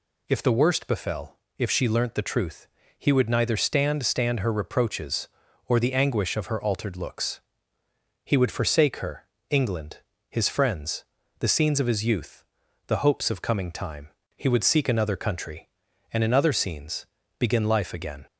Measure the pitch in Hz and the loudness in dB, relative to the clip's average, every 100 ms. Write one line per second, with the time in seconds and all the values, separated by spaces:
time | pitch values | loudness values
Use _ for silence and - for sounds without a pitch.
0 | _ _ _ 127 - 113 160 165 - 104 | _ _ _ 0 2 4 4 2 -2 -4
1 | - 76 80 _ _ - 120 - 123 113 | -2 -6 -8 _ _ -6 -2 0 2 2
2 | 120 - - 127 87 - - _ _ _ | 0 -4 -2 -2 -2 -6 -20 _ _ _
3 | - 135 113 120 117 110 - 143 143 151 | 2 2 2 2 2 0 0 0 0 0
4 | 127 - 120 120 113 107 101 - 117 - | -2 0 0 0 0 -2 -2 0 0 -2
5 | 73 - - _ _ _ _ 120 123 131 | -6 -8 -8 _ _ _ _ 2 2 2
6 | 139 117 92 110 95 110 107 95 104 90 | 0 0 -2 -4 -4 -2 -2 -2 -4 -6
7 | 85 - - - _ _ _ _ _ _ | -8 -6 -8 -8 _ _ _ _ _ _
8 | _ _ - 139 123 - 117 - 147 - | _ _ 0 2 2 2 0 4 2 2
9 | 87 73 _ _ _ 143 117 87 76 - | -8 -8 _ _ _ 0 2 -2 -6 -16
10 | _ _ _ - - - 135 85 73 - | _ _ _ -4 -2 0 0 0 -6 -10
11 | _ _ _ _ 120 - 151 139 123 110 | _ _ _ _ -2 2 2 2 0 0
12 | 110 98 - - _ _ _ _ - 98 | 0 -2 -4 -20 _ _ _ _ -4 2
13 | 147 139 - 110 - 107 90 - 85 73 | 2 2 -2 -4 -2 -2 -2 -6 -8 -8
14 | 73 _ _ _ 135 120 - 156 139 113 | -14 _ _ _ 0 2 4 2 2 2
15 | 107 95 110 87 - 80 _ _ _ _ | 2 0 -2 -4 -8 -12 _ _ _ _
16 | _ 113 113 127 156 123 95 76 73 - | _ 0 2 4 4 0 -4 -6 -8 -12
17 | - _ _ _ 113 117 107 110 95 87 | -12 _ _ _ 0 2 2 2 0 -6
18 | 82 71 - | -8 -10 -16